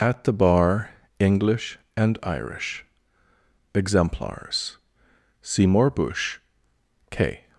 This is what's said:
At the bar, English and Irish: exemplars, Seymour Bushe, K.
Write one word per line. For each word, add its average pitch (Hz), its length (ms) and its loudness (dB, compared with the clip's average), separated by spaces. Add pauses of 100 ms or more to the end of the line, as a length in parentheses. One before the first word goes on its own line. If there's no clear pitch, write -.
At 120 220 -2
the 120 100 0
bar, 90 560 4 (300)
English 104 580 2 (160)
and 110 280 0
Irish: - 640 -8 (880)
exemplars, 92 1040 -2 (640)
Seymour 104 480 2
Bushe, - 480 -6 (720)
K. - 320 -4 (160)